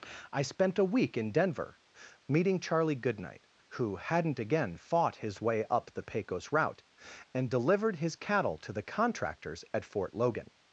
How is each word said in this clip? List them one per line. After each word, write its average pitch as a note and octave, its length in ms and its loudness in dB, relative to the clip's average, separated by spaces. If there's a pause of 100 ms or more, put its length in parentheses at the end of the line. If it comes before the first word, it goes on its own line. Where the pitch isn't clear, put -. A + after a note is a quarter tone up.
(320)
I C#3 80 0
spent F#3 380 2
a G3+ 60 6
week F#3 300 2
in A2 160 0
Denver, D#3 480 0 (480)
meeting F3 320 4
Charlie D#3+ 360 2
Goodnight, G#2 500 -4 (240)
who G#2 280 -2
hadn't E3 420 0
again A2+ 380 0
fought E3 400 2
his G#2 260 -6
way A2 280 2
up - 240 0
the F#2 100 -8
Pecos F#2+ 500 -4
route D3+ 300 2 (520)
and B2+ 160 0
delivered F#3 460 2
his D#3+ 180 -2
cattle D3 440 0
to - 120 -12
the G#2 120 -4
contractors E2+ 920 -4
at G#2+ 100 0
Fort - 320 -2
Logan. A2+ 360 0 (220)